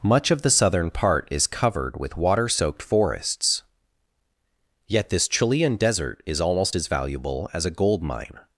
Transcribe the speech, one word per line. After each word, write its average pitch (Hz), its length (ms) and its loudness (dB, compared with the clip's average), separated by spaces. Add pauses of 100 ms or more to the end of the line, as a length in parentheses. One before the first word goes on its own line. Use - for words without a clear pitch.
Much 123 280 4
of 151 100 2
the 143 80 2
southern 90 400 2
part 82 400 0
is 71 160 0
covered 76 500 -4
with 69 220 -8
water 98 320 2
soaked - 320 -2
forests. - 800 0 (1300)
Yet 104 220 0
this - 180 0
Chilean 131 480 2
desert 95 500 -2
is 78 160 -4
almost 90 340 0
as 85 140 -2
valuable 69 680 -4
as 82 120 -4
a 90 60 -2
gold 98 300 0
mine. 62 380 -8 (180)